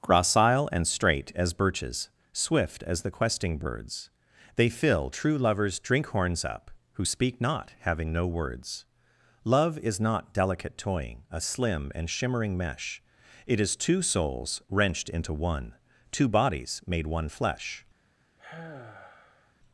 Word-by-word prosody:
"Gracile 110 +10 +6
and 85 -1 0
straight 70 -6 +3
as 90 -1 +1
birches, 90 -9 -1 0.2
Swift - - +1
as 85 0 -2
the 100 - -3
questing 90 -6 0
birds, - - -7 0.5
They 115 - +6
fill 120 +5 +2
true 150 0 +1
lovers' 105 -6 +2
drink 130 +3 +2
horns 90 -4 0
up, - - -7 0.2
Who - - -4
speak 125 -1 +1
not, - - -2
having 85 -2 -1
no 85 +2 0
words. 75 -8 -5 0.6
"Love 150 +7 +4
is 115 -6 -2
not 110 -1 0
delicate 95 -3 -1
toying, 70 -11 -5
A 80 0 -7
slim 85 - -1
and 80 0 -5
shimmering 110 +1 -1
mesh; 85 -8 -5 0.4
It 120 -4 +2
is 100 -4 +2
two 175 +3 +2
souls 75 - 0
wrenched 100 -4 +2
into 80 -1 -4
one, 75 -6 -3 0.4
Two - - +3
bodies - - +2
made 80 -3 -2
one 80 0 -3
flesh. - - -4
90 Hz, 135 wpm, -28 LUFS, 80-115 Hz, 0.6 s, Gracile